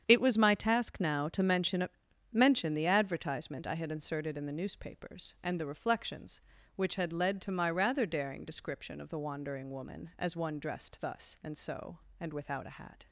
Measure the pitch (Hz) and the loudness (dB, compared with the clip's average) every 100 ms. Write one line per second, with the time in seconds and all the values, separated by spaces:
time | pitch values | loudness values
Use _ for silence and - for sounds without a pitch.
0 | - 233 254 214 214 208 220 233 233 - | 10 8 8 6 6 6 2 2 0 -2
1 | 165 147 151 - 190 180 175 185 180 _ | 0 2 0 2 4 4 2 0 -2 _
2 | _ _ _ 226 262 262 160 151 160 202 | _ _ _ 4 6 6 2 0 4 4
3 | 196 170 170 135 - 139 165 165 160 156 | 2 -2 -2 -4 -4 -8 -4 -4 -4 -4
4 | - 156 156 147 147 151 196 - - - | -4 -2 -2 -4 -4 -4 -4 -6 -12 -12
5 | - 180 - - 180 180 147 147 233 226 | -14 -6 -6 -4 -4 -2 -2 -2 0 0
6 | - - - - - - - - 190 - | -2 -10 -12 -16 -18 -20 -14 -2 0 0
7 | 170 165 185 202 - 185 170 170 208 277 | -2 2 2 2 -2 0 2 4 2 2
8 | 202 151 139 147 - - - 139 - 147 | 0 0 -2 -6 -8 -8 -6 -8 -8 -10
9 | 147 160 147 143 143 135 135 135 131 - | -6 -4 -4 -4 -6 -6 -6 -8 -8 -10
10 | 165 - 175 170 160 151 156 - - - | -12 -4 -2 0 -2 -2 -4 -4 -8 -6
11 | 139 - - - 156 151 - - - 170 | -6 -4 -8 -8 -10 -8 -6 -8 -10 -14
12 | - - 165 147 - 139 - - - - | -20 -10 -6 -6 -6 -8 -8 -14 -16 -18
13 | - | -20